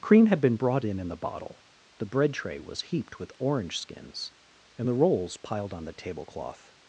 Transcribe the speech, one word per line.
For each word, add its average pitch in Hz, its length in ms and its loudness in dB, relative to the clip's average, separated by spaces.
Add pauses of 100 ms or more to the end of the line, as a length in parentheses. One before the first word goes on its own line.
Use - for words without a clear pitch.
Cream 220 240 10
had 202 160 4
been 123 140 4
brought 127 280 0
in 101 160 -2
in 92 100 -6
the 85 60 -6
bottle, - 460 -10 (380)
the 110 80 -4
bread 139 260 2
tray 87 260 -8
was - 300 -12
heaped - 300 -4
with 90 180 -10
orange 127 400 -2
skins, - 540 -12 (460)
and 123 100 -2
the 123 80 0
rolls 123 440 2
piled 101 360 -8
on 82 120 -10
the 82 80 -10
tablecloth. 76 840 -12 (140)